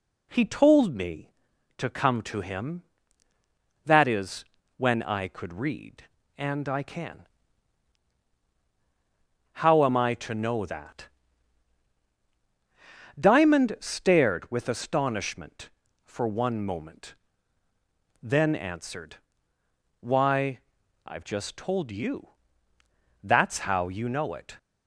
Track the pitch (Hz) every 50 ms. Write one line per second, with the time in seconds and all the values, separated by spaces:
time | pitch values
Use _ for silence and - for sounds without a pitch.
0 | _ _ _ _ _ _ - 247 226 - - - 285 294 311 294 254 190 131 95
1 | 90 87 82 76 - _ _ _ _ _ _ _ _ _ _ - 139 123 _ -
2 | - 135 123 113 104 - - 104 92 90 98 92 110 143 170 180 _ _ _ _
3 | _ _ _ _ _ _ _ _ _ _ _ _ _ _ _ _ _ - 156 156
4 | 143 127 113 101 95 92 - - - _ _ _ _ _ _ - 123 123 117 117
5 | - 82 104 98 95 92 _ - - 87 85 92 127 151 117 64 52 55 - -
6 | - _ _ _ _ _ _ - 143 143 143 147 139 143 131 139 139 - - 170
7 | 165 107 71 71 92 _ _ _ _ _ _ _ _ _ _ _ _ _ _ _
8 | _ _ _ _ _ _ _ _ _ _ _ _ _ _ _ _ _ _ _ _
9 | _ _ _ _ _ _ _ _ _ _ _ - - 160 160 156 143 131 127 123
10 | 123 120 120 - - - 113 107 110 113 120 113 98 85 82 76 73 - _ -
11 | - _ _ _ _ _ _ _ _ _ _ _ _ _ _ _ _ _ _ _
12 | _ _ _ _ _ _ _ _ _ _ _ _ _ _ _ _ - - - -
13 | - - - 147 139 190 226 285 320 311 294 285 262 220 - - - - - -
14 | - 185 180 165 135 107 87 82 - - 120 120 - - 117 - - - - 151
15 | 139 131 113 101 92 - - - 78 - _ - - - _ _ _ _ _ _
16 | _ _ - - 123 113 101 110 120 123 117 107 101 98 92 82 78 80 - _
17 | - - - _ _ _ _ _ _ _ _ _ _ _ _ _ _ _ _ _
18 | _ _ _ _ - 113 135 147 160 156 156 - - 92 87 85 - - - 92
19 | 80 76 - _ _ _ _ _ _ _ _ _ _ _ _ _ _ _ _ _
20 | - 120 131 131 135 139 139 135 139 139 127 - _ _ _ _ _ _ _ _
21 | _ - 78 85 - - 107 101 - - - - - - 190 196 160 117 101 98
22 | 127 247 277 - - _ _ _ _ _ _ _ _ _ _ _ _ _ _ _
23 | _ _ _ _ - 98 104 135 180 - - - - - 98 92 90 90 92 104
24 | 117 120 120 143 156 113 80 60 - - - - _ _ _ _ _